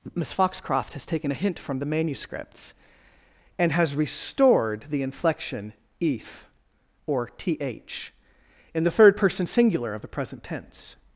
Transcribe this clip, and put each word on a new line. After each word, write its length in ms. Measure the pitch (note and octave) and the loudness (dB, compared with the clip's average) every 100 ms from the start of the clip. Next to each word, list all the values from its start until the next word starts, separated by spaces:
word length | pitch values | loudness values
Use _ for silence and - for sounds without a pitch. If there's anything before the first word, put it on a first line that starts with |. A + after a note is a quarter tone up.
| - | -6
Miss 180 | - D#3 | -6 -4
Foxcroft 600 | - F#3 - - C3+ - | 0 0 0 -2 -2 -2
has 120 | C#3 | -12
taken 260 | - D#3+ C#3+ | -4 -4 -2
a 40 | |
hint 260 | C3 G3 - | -2 -2 -4
from 200 | - C3 | -6 -4
the 60 | C#3+ | -2
manuscripts, 880 | D#3 D#3+ C3 - - - - - - _ _ _ _ _ _ _ - | -2 -2 -4 -8 -10 -12 -16 -18 -18 _ _ _ _ _ _ _ 0
and 140 | E3+ | 0
has 220 | E3+ E3 C#3+ | 2 0 0
restored 880 | D3+ - - - C4+ F3+ A2+ G#2+ D3 | -2 -2 -6 4 6 6 2 -4 -4
the 120 | C#3+ | -4
inflection 720 | C3+ - E3 D3+ - A#2+ G#2 - _ _ | -4 0 -2 0 -6 -8 -10 -14 _ _
eth, 460 | E3+ A#2 - - - _ _ _ _ _ - | -2 -2 -8 -20 -20 _ _ _ _ _ -2
or 240 | C3+ A#2 - | -2 -2 -6
th, 760 | - D#3 C#3 - - - - _ _ _ _ _ _ | -4 -2 -4 -6 -10 -10 -12 _ _ _ _ _ _
in 100 | E3 | 0
the 80 | E3 | 0
third 260 | F#3+ G#3 G3 | 8 8 8
person 300 | G3 - F3 | 0 0 0
singular 480 | - A#3 D#3+ A#2 | 4 4 2 -4
of 100 | G#2+ | -6
the 60 | - | -8
present 340 | - C3+ B3 | -6 -6 -8
tense. 540 | - C#3+ - - - - _ | -10 -12 -12 -18 -20 -20 _